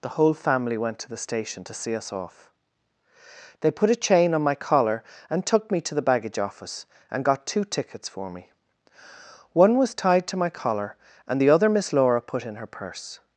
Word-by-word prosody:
The 130 - -8
whole 155 +4 +3
family 130 -7 -1
went 115 -1 -4
to - - -10
the 115 - -11
station 110 -5 -6
to - - -14
see 115 -1 -5
us 110 - -8
off. 95 -3 -11 1.1
They 155 - +4
put 210 +9 +2
a - - +4
chain 180 -7 +4
on 155 - +1
my 145 -1 +1
collar 115 -6 +1 0.3
and 170 +4 -2
took 220 0 +1
me 185 -4 0
to 155 - -6
the 150 - 0
baggage 120 -6 0
office 100 0 -7 0.2
and 130 - -4
got 135 0 +1
two 210 0 -1
tickets 150 -9 -7
for 95 0 -10
me. 90 0 -15 1.0
One 195 +9 +6
was 255 -3 +2
tied 180 -4 +2
to 190 - -5
my 175 -1 0
collar 105 -7 -4 0.3
and 130 +2 -1
the 135 +1 +6
other 165 +8 +6
Miss 210 -4 0
Laura 125 -4 +3
put 125 0 -7
in 110 -2 -10
her 110 -1 -12
purse. - - -12
135 Hz, 205 wpm, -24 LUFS, 115-180 Hz, 1.1 s, One